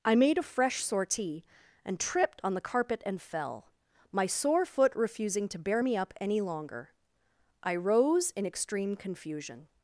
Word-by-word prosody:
I 225 Hz, 0 st, +5 dB
made 275 Hz, +7 st, +7 dB
a 355 Hz, -, +2 dB
fresh 255 Hz, -3 st, +1 dB
sortie, 190 Hz, -5 st, -1 dB, 0.4 s
and 190 Hz, -2 st, -5 dB
tripped 360 Hz, -3 st, +1 dB
on 190 Hz, 0 st, 0 dB
the 185 Hz, -, -3 dB
carpet 240 Hz, 0 st, -1 dB
and 195 Hz, -2 st, -4 dB
fell, -, -, -7 dB, 0.4 s
my 195 Hz, 0 st, +2 dB
sore 295 Hz, -, +3 dB
foot 270 Hz, -5 st, +4 dB
refusing 215 Hz, -3 st, -1 dB
to 190 Hz, -, -8 dB
bear 205 Hz, +7 st, +1 dB
me 245 Hz, -2 st, +2 dB
up 190 Hz, -1 st, -3 dB
any 205 Hz, +2 st, 0 dB
longer. 155 Hz, -, -6 dB, 0.7 s
I 180 Hz, -1 st, -1 dB
rose 250 Hz, -, +4 dB
in 200 Hz, -1 st, -2 dB
extreme 200 Hz, +2 st, -2 dB
confusion. 155 Hz, -8 st, -9 dB
200 Hz, 165 wpm, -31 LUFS, 185-245 Hz, 0.7 s, made